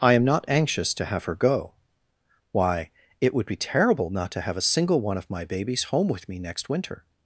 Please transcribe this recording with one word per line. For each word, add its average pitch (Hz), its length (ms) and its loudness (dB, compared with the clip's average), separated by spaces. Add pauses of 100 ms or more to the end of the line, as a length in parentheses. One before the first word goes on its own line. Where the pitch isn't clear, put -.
I 123 100 8
am 120 100 6
not 143 240 2
anxious 139 480 0
to 92 100 -4
have 92 200 -4
her 85 100 -4
go 120 380 2 (800)
why, 90 360 2 (320)
it 127 120 4
would 117 120 0
be 101 100 -6
terrible 151 540 0
not 90 200 -2
to 98 120 -6
have 87 160 -4
a 92 100 -2
single 170 320 2
one 104 160 -2
of 92 140 -6
my 87 160 -6
babies 104 380 -4
home 180 260 0
with - 180 -4
me 92 100 -10
next 87 300 -8
winter. - 380 -6 (200)